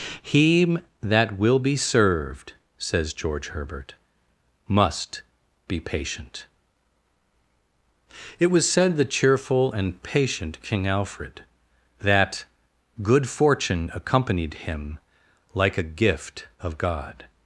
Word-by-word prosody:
He 170 +3 +5 0.2
that 110 -2 +2
will 115 +6 +4
be 135 +2 0
served," 85 - +1 0.2
says 80 -2 -2
George 75 -3 -6
Herbert, - - -11 0.7
"must 100 -3 +1 0.5
be - - -4
patient." - - -8 1.9
It 175 - +5
was 175 -3 +4
said 180 -2 +3
the 140 - +3
cheerful 130 0 +2
and 95 -4 -5
patient 130 - -2
King 100 -4 -2
Alfred, 95 0 -5 0.6
that" 100 -1 +2 0.6
good 125 +4 +3
fortune 130 - +1
accompanied 90 - -1
him 75 -2 -9 0.6
like 95 0 +1
a 100 - 0
gift 80 -1 -2
of 80 -3 -8
God." 80 -6 -5
100 Hz, 105 wpm, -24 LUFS, 85-135 Hz, 1.9 s, He